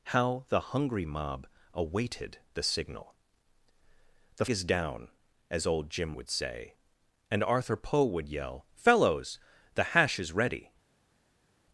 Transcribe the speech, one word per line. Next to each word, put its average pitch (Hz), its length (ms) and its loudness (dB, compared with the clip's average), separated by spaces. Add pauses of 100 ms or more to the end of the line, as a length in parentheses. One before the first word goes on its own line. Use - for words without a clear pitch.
How 127 440 0
the 98 100 4
hungry 123 460 -2
mob 73 420 -6 (280)
awaited 90 640 -4 (160)
the - 80 -4
signal! - 500 -6 (1200)
"The 107 120 0
is 101 140 0
down," 80 460 -2 (420)
as 82 160 -2
old 80 240 0
Jim 80 260 -4
Would 64 160 -12
say, 60 460 -6 (540)
and 104 140 2
Arthur 117 320 2
Poe 147 300 2
would 82 240 -2
yell: 67 440 -6
"Fellows, 113 640 4 (360)
the - 180 0
hash 165 260 4
is 80 140 -6
ready." 101 400 -2 (1040)